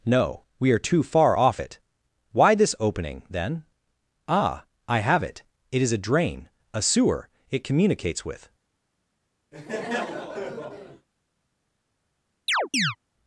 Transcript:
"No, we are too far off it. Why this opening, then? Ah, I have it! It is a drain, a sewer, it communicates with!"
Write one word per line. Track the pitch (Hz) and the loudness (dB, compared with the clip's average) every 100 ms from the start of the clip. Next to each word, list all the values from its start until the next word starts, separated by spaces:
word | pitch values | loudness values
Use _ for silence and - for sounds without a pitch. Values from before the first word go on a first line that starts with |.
"No, | 117 127 82 - _ _ | 2 2 2 -4 _ _
we | 131 | 2
are | 113 | 2
too | - 175 | 2 0
far | - 160 147 98 | 2 4 4 4
off | 127 - | 2 0
it. | 69 - _ _ _ _ _ | -10 -14 _ _ _ _ _
Why | 110 175 | 4 6
this | 214 214 - | 6 2 2
opening, | 110 98 78 67 - | -2 0 -6 -8 -8
then? | 87 90 165 - _ _ _ _ _ - | -4 -4 -6 -10 _ _ _ _ _ -2
Ah, | 175 98 69 _ _ - | 0 0 -4 _ _ -2
I | 117 | 0
have | 110 165 | 2 0
it! | 101 - _ _ _ | 0 -10 _ _ _
It | 127 | -2
is | 127 | 0
a | 113 | 0
drain, | 98 147 147 65 - _ _ | 0 0 0 -6 -16 _ _
a | 110 | -4
sewer, | - 233 226 73 - _ _ | 0 2 2 0 -6 _ _
it | 135 | -8
communicates | - 143 202 117 87 80 | -2 2 2 0 -4 -6
with!" | 80 - - _ _ _ _ _ _ _ _ _ _ 156 151 220 226 233 170 151 - 202 185 - 151 - 190 - _ _ _ _ _ _ _ _ _ _ _ _ _ _ - - - 247 165 - _ _ | -8 -12 -18 _ _ _ _ _ _ _ _ _ _ -20 -8 -6 -4 -4 -4 -8 -10 -10 -10 -10 -12 -14 -20 -20 _ _ _ _ _ _ _ _ _ _ _ _ _ _ -6 -4 -2 -2 -4 -6 _ _